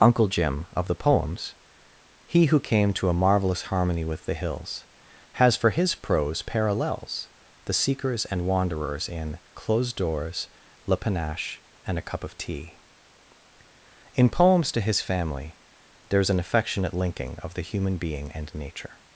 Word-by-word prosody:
Uncle 115 0 +7
Jim, 80 -5 0
of 90 0 -1
the 90 - 0
poems, - - +1 0.7
he 170 0 +6
who 155 -1 +5
came 105 -5 +3
to 95 - -1
a 90 - +3
marvelous 95 0 +3
harmony 90 -3 0
with 80 -1 -5
the - - -1
hills, - - -6 0.5
has 125 -3 +6
for 115 - +4
his 175 +8 +2
prose 75 +2 -1
parallels 110 -3 -2 0.4
the - - -3
seekers 135 -4 +1
and 90 -2 -3
wanderers 80 -6 -1
in 80 -3 -7 0.2
"Closed 120 +2 -1
Doors", 80 -2 -3 0.4
"Le - - +3
Panache" 85 -7 -3 0.2
and - - -2
"A - - -13
Cup - - -6
of - - -9
Tea". - - -8 1.4
In 125 - +7
poems 180 +4 +5
to 115 - 0
his 110 0 +2
family 80 -4 -4 0.5
there 100 - +4
is 100 0 +3
an 95 - +3
affectionate 95 -1 0
linking 85 -8 -3
of 90 -1 -8
the 90 - -4
human 95 +1 -2
being 75 -4 -6
and 75 -1 -9
nature. 75 -2 -10
95 Hz, 155 wpm, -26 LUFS, 80-110 Hz, 1.4 s, Uncle